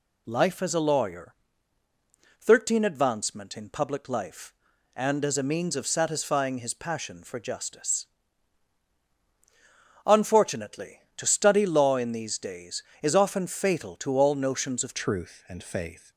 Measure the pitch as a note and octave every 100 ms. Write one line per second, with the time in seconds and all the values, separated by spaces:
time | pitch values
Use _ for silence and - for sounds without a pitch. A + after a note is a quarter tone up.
0 | _ _ - A#2 F3+ - F3+ E3+ D3+ C#3+
1 | G#2 F2 - _ _ _ _ _ _ _
2 | _ _ _ _ - A#3 A#3+ A3+ G#3 C3+
3 | C3+ A2 - G#2 G2 - G#2 - C#3 C#3+
4 | - A#2+ F2+ - - _ _ _ _ -
5 | C3+ C#3+ C#3+ C#3 C3+ E3 F3 C#3+ A2+ E3+
6 | D#3+ D#3 - C#3+ C3+ C3 A#2 - E3+ D#3
7 | - F2 E2+ B2 B2 A2+ - - - -
8 | - _ _ _ _ _ _ _ _ _
9 | _ _ _ _ _ _ _ _ _ -
10 | - G#3+ G#3 A3 - B2 G#2 - F#2+ -
11 | _ - - - G#3 G3+ G3+ D3+ C#3 C3
12 | A#2+ A2+ A2 - G#2+ F2+ F2 - - -
13 | D3+ F3 G3 G3 F3 - G3 E3+ G2 E2+
14 | C#3+ C3 C#3+ C#3+ C3+ C3 C#3+ B2 B2+ -
15 | - G2 E2+ - - F2+ - G2+ E2+ E2+
16 | -